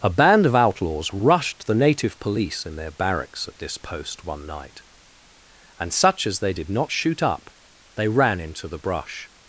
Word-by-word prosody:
A 105 - +4
band 200 - +7
of 125 - +4
outlaws 85 -10 +2
rushed 135 - +2
the 110 - +1
native 135 -4 +2
police 105 0 -3
in 85 -3 -11
their 80 0 -10
barracks 90 -3 -3
at - - -18
this - - -7
post - - -10
one 75 -1 -10
night, 75 -3 -13 1.0
and 85 0 -4
such 190 - +4
as 100 -3 -2
they 95 -2 -1
did 95 - -8
not 110 +4 -1
shoot 160 0 -1
up - - -1 0.5
they 110 0 -1
ran 115 -5 +3
into 80 -1 -10
the - - -10
brush. - - -7
100 Hz, 185 wpm, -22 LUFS, 80-120 Hz, 1.0 s, band